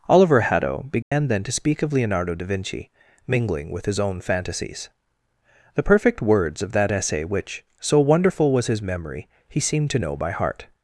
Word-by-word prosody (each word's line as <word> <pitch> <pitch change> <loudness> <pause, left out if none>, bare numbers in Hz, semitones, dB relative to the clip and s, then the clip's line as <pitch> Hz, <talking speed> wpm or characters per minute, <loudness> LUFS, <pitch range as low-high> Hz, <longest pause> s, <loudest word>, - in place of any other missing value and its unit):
Oliver 175 -4 +8
Haddo 70 - 0
began 140 +5 -1
then 105 -6 -1
to 130 - -7
speak 150 +4 0
of 155 -2 -1
Leonardo 95 -9 0
da 90 +2 -9
Vinci, 95 0 -6 0.4
mingling 110 - -1
with 90 - -8
his 105 -1 -2
own 100 -3 -2
fantasies 90 0 -5 0.9
the - - 0
perfect 210 +2 +4
words 105 -9 +2
of - - -6
that 105 0 +2
essay 90 -6 -1
which, 80 - -6 0.2
so 150 - +2
wonderful 155 +1 +4
was 125 -2 +1
his 110 -4 -1
memory, 90 -5 -8 0.2
he 150 - -3
seemed 150 +1 +1
to 135 -1 0
know 70 - -4
by - - -4
heart. - - -4
110 Hz, 185 wpm, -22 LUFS, 90-145 Hz, 0.9 s, Oliver